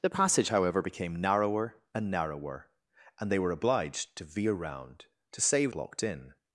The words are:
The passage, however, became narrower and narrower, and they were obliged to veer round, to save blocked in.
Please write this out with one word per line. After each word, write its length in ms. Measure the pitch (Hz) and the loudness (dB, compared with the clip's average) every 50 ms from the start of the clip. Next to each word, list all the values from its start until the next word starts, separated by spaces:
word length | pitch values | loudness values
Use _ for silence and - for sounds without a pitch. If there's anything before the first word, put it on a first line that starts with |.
The 80 | - 180 | 0 0
passage, 400 | - - 190 185 - - 104 - | 2 4 4 4 4 4 4 4
however, 320 | 110 101 92 90 85 95 | 4 4 4 4 4 2
became 400 | 87 95 - - 95 85 85 85 | 0 0 -6 -4 -6 -4 -2 -2
narrower 560 | 90 98 98 104 104 104 104 107 110 110 - _ _ _ - | 0 2 4 4 2 2 0 0 -2 -4 -8 _ _ _ -6
and 160 | 117 107 101 | -4 -4 -2
narrower, 640 | 95 87 80 78 76 73 73 71 67 67 - _ _ _ _ _ _ - - - _ - | 0 0 0 -2 -4 -6 -8 -8 -10 -10 -14 _ _ _ _ _ _ -20 -20 -20 _ -8
and 120 | 110 101 | -2 0
they 60 | 98 | 2
were 140 | 95 92 90 | 2 2 0
obliged 640 | 87 78 - 117 131 113 82 73 - - - _ _ | 0 2 2 2 2 2 0 -4 -6 -8 -10 _ _
to 80 | - 90 | -16 -16
veer 300 | 76 76 104 104 110 104 | -8 -4 -2 0 0 0
round, 520 | 87 82 78 69 65 65 64 67 - - _ _ _ _ _ | -2 -4 -8 -8 -10 -12 -14 -18 -20 -20 _ _ _ _ _
to 100 | - - | -6 -2
save 300 | - - - 143 143 131 | 0 2 2 2 0 0
blocked 340 | - 78 65 - - - | -2 -6 -10 -8 -6 -4
in. 320 | - 110 82 69 64 67 - _ _ _ | -4 -4 -4 -8 -12 -18 -20 _ _ _